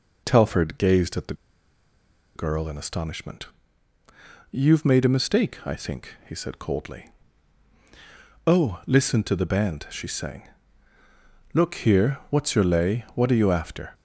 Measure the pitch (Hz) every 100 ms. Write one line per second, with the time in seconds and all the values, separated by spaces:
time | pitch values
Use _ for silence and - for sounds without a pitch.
0 | _ _ - 123 107 92 80 - 95 95
1 | 87 - - 78 _ _ _ _ _ _
2 | _ _ _ - 78 78 80 73 - 87
3 | 80 - - - - _ _ _ _ _
4 | _ _ - - - - 139 156 143 131
5 | 131 131 - 220 190 - - 73 - 64
6 | - - - - - - - 73 - -
7 | - _ _ _ _ _ _ _ _ -
8 | - - - _ - 180 135 90 - 131
9 | - 113 - 90 90 95 104 76 - -
10 | 85 - 73 69 - _ _ _ _ _
11 | _ _ _ _ _ 151 170 - 113 98
12 | 117 139 - 143 - 110 92 85 87 113
13 | - - 123 120 101 85 82 - - -